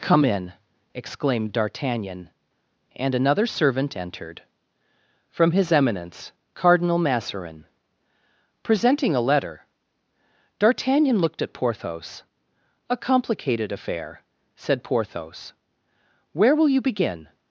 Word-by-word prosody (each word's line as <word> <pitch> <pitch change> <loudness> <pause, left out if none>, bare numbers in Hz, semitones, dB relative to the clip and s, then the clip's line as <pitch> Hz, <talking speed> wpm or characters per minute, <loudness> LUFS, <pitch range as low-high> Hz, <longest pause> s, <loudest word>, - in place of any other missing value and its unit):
"Come 150 -1 +5
in," 95 -7 -2 0.4
exclaimed 115 -6 -3
D'Artagnan; 105 -5 -4 0.7
and 135 +1 -2
another 140 - +2
servant 140 - 0
entered. 90 -2 -10 0.9
"From 170 0 +3
His 185 0 +1
Eminence, 115 - 0 0.2
Cardinal 175 -1 +4
Mazarin," 100 - -3 1.0
presenting 240 - +2
a 120 0 0
letter. 140 - 0 0.9
D'Artagnan 260 +3 +3
looked 165 -4 -1
at - - -5
Porthos. 100 -9 -5 0.7
"A 245 - 0
complicated 225 - -1
affair," - - -7 0.3
said - - -2
Porthos; - - -5 0.8
"where 220 - +5
will 310 -1 +4
you 265 -1 +2
begin?" 175 - -2
140 Hz, 100 wpm, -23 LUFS, -, 1.0 s, Come